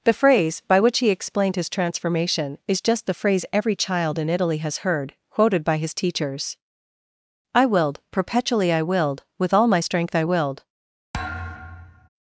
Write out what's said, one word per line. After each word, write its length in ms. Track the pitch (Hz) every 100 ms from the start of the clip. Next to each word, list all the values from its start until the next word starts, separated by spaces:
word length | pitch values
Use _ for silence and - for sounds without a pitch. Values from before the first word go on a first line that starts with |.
The 100 | -
phrase 500 | 214 277 247 160 - _
by 120 | 190
which 220 | 233 -
he 100 | 233
explained 460 | 190 - 202 196 180
his 120 | 165
transformation 880 | - 175 - 170 170 175 - 143 143 -
is 140 | 190
just 260 | - 233 -
the 80 |
phrase 300 | 180 208 190 -
every 240 | 202 220 196
child 420 | - 180 165 156
in 120 | 156
Italy 280 | 180 175 156
has 200 | 160 -
heard 360 | 190 156 135 _ _
quoted 320 | - 220 185
by 140 | 156 156
his 180 | 156
teachers: 640 | - 180 - 143 139 - - _ _ _ _ _ _ _ _ _
"I 120 | 240 262
willed, 340 | 196 151 147 _
perpetually 600 | - 180 240 - 226 180
I 100 | 165
willed, 420 | 160 185 147 135 _ _
with 140 | 185
all 160 | 196 233
my 140 | 180
strength 340 | 165 175 170
I 100 | 170
willed." 420 | 160 175 143 135 _ _ _ _ _ - - - - - - - - - _ _